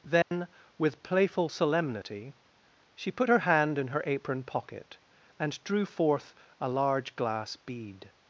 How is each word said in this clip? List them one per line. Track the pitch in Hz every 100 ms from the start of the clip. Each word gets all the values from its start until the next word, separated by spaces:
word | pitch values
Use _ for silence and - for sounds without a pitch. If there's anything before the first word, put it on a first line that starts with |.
Then, | - 170 - 175 175 - - -
with | 156 -
playful | - 185 196 - 160
solemnity, | - 156 160 156 107 - 104 123 - _ _ _ _ _
she | - 196
put | - 247
her | 233
hand | 160 160 151 151
in | 131
her | 143
apron | 151 139 - 131
pocket | 127 127 - 107 - - _ _ _ _
and | 151 -
drew | - 202
forth | 196 - 160 143 - - - _
a | 131
large | 131 139 135 120 -
glass | 120 110 107 -
bead. | - 120 107 95 98 _